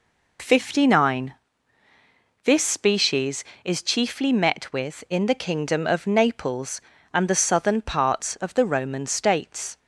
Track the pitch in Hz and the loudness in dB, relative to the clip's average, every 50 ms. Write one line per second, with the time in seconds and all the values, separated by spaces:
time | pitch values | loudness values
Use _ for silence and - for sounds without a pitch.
0 | _ _ _ _ _ _ _ - - - 254 254 - - - 285 285 269 208 156 | _ _ _ _ _ _ _ -18 2 4 4 4 4 0 0 2 4 6 6 6
1 | 143 135 131 127 131 131 - _ _ _ _ _ _ _ _ _ _ _ _ _ | 4 2 0 -2 -6 -8 -12 _ _ _ _ _ _ _ _ _ _ _ _ _
2 | _ _ _ _ _ _ _ _ _ 240 277 311 - - - - - 202 202 196 | _ _ _ _ _ _ _ _ _ 2 2 2 2 -2 -4 0 0 0 2 2
3 | - - - 135 131 139 139 - - - - - _ 180 175 - - - - 233 | 0 0 0 -2 -2 -2 -6 -8 -12 -14 -20 -12 _ -4 -4 -4 -2 -2 0 0
4 | 240 240 - - 269 277 262 214 175 160 - - - - - 135 131 143 - - | -2 -2 -2 -4 0 0 2 2 2 0 0 -2 -10 -8 -6 -6 -6 -6 -10 -14
5 | - _ 180 180 196 214 262 254 - - 165 151 151 143 165 156 160 160 180 170 | -8 _ -2 -2 0 0 -2 -2 -2 -4 -2 -2 0 0 -2 0 0 0 -2 0
6 | - 196 202 220 226 233 226 - - 135 123 127 135 - - - _ - _ _ | 0 0 2 2 2 2 0 -4 -6 -6 -6 -4 -8 -10 -12 -12 _ -20 _ _
7 | _ _ - 175 185 180 190 - - - 185 170 - 208 214 220 - - - 156 | _ _ -2 -2 0 0 0 0 2 2 2 2 2 2 0 0 -2 -2 0 0
8 | 135 131 - - - - - - 180 175 - 254 254 190 147 135 131 135 135 135 | 2 2 0 -2 -4 -10 -6 -6 -8 -2 0 0 2 2 0 -2 -2 -4 -6 -6
9 | 139 135 - - - 214 190 156 - _ - - - - - _ _ | -6 -4 -6 0 2 2 2 2 -2 _ -12 -10 -10 -10 -12 _ _